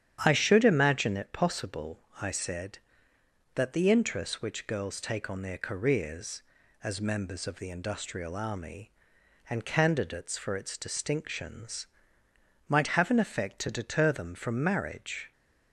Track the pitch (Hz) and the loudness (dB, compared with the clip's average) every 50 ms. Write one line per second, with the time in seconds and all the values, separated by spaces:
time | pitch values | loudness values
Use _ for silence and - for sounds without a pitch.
0 | _ _ _ - - 165 143 - - - 202 220 240 233 175 139 143 143 139 135 | _ _ _ 2 4 4 4 4 6 8 8 8 10 8 8 8 6 6 6 4
1 | - 113 98 98 - _ - - 175 170 - - - 98 - 82 76 78 80 _ | 2 0 0 0 -4 _ 0 0 0 0 0 -4 -8 -8 -8 -8 -8 -8 -10 _
2 | _ _ _ - 107 98 87 - - - 90 85 90 101 - - _ _ _ _ | _ _ _ -6 -6 -4 -4 -4 -4 -4 -4 -6 -6 -8 -12 -18 _ _ _ _
3 | _ _ _ _ _ _ _ _ _ _ _ - - 127 - 165 185 190 220 233 | _ _ _ _ _ _ _ _ _ _ _ -2 -2 0 0 2 4 6 6 6
4 | 214 - - 95 101 - - - - 107 - - - - 110 101 101 98 - - | 4 2 -2 -4 -4 -6 -6 -6 -6 -6 -6 -8 -6 -4 -4 -2 -2 -4 -6 -8
5 | - - 117 107 - - 98 92 95 95 90 87 - - 107 92 104 135 139 107 | -6 -4 -4 -4 -4 -6 -6 -6 -6 -6 -6 -6 -6 -6 -6 0 2 2 2 2
6 | 82 76 80 85 101 - - - _ _ _ _ _ _ _ _ - 107 98 98 | 0 -4 -8 -10 -10 -12 -12 -12 _ _ _ _ _ _ _ _ -6 -6 -4 -2
7 | 104 104 107 104 98 87 90 87 - 101 90 - 95 92 87 87 87 104 101 - | -2 -2 -2 -2 -4 -6 -8 -8 -8 -8 -8 -8 -10 -8 -8 -6 -6 -6 -6 -6
8 | - - - 95 85 82 87 98 110 110 104 95 82 80 82 92 107 _ _ _ | -8 -8 -8 -8 -6 -6 -6 -4 -4 -4 -4 -6 -8 -10 -12 -14 -16 _ _ _
9 | _ _ _ _ _ _ _ _ _ - 120 117 - - - 160 160 165 165 135 | _ _ _ _ _ _ _ _ _ -6 -4 -4 -4 0 4 4 6 6 4 2
10 | 101 85 - 87 - - - - - - 98 95 - - - - - - - - | 0 -2 -6 -10 -8 -8 -10 -8 -4 -4 -4 -4 -4 -8 -10 -10 -8 -6 -6 -4
11 | - - 147 156 - - - - - 80 78 82 110 - - - - _ _ _ | -2 -2 -2 -2 -2 -6 -8 -8 -8 -10 -10 -12 -12 -10 -10 -10 -10 _ _ _
12 | _ _ _ _ _ _ _ _ _ _ _ _ _ _ 147 147 151 - - 170 | _ _ _ _ _ _ _ _ _ _ _ _ _ _ 2 2 4 4 4 2
13 | 175 - 247 233 202 - - - 101 98 - _ - 127 110 117 107 - - 160 | 4 6 4 4 4 2 0 -2 -2 -2 -4 _ -6 -4 -4 -4 -6 -2 2 4
14 | 156 156 139 - 90 85 87 - - 123 113 123 143 180 202 156 85 78 - - | 4 4 4 0 -4 -8 -8 -6 -4 -2 0 2 2 2 0 0 -2 -4 -8 -10
15 | _ - - - - - _ _ _ _ _ _ _ _ | _ -10 -10 -10 -10 -14 _ _ _ _ _ _ _ _